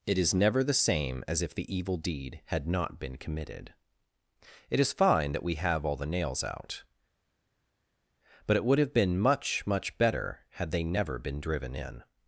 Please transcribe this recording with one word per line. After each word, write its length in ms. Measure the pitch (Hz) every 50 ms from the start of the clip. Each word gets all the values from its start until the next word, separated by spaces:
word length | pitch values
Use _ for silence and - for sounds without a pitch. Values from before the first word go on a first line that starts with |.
| _
It 100 | - 98
is 160 | 92 90 82 -
never 300 | 92 98 107 110 131 131
the 100 | 143 135
same 500 | - - - 92 76 73 64 64 64 -
as 140 | - 85 80
if 120 | - 76 -
the 200 | - 71 - 95
evil 240 | 92 90 95 92
deed 440 | 82 78 90 80 69 67 65 - - _
had 220 | - 92 80 69
not 320 | 80 90 92 82 - - -
been 180 | 69 64 65
committed. 560 | 67 - - 78 78 76 - - 50 - - - _ _ _ _ _ _ _ _ _ _ _ _ _ - - - - _ _
It 100 | - 131
is 140 | 139 - -
fine 380 | - 190 196 127 82 73 71 71
that 100 | - -
we 120 | 85 82
have 300 | 76 87 90 82 78 73
all 120 | 76 73
the 80 | 67 71
nails 380 | 76 85 90 85 71 65 - -
out, 400 | 50 - 50 50 - - - - _ _ _ _ _ _ _ _ _ _ _ _ _ _ _ _ _ _ _ _ _ _ _ _ _ _ _ _ _ - - _
but 100 | - 107
it 80 | 104 92
would 160 | 120 135 143
have 140 | 147 135 -
been 260 | 120 101 90 90 92
much 460 | 104 127 143 - - - - - -
much 300 | 101 101 95 - - - _
better 420 | 117 117 92 64 50 50 - - _ _
had 200 | - - 92 82
they 120 | 87 85 82
never 340 | 82 90 101 98 78 65 60
been 220 | 62 71 69 73
driven 360 | 73 80 78 71 65 62 64
in." 280 | - - 64 57 58 - _ _ _ _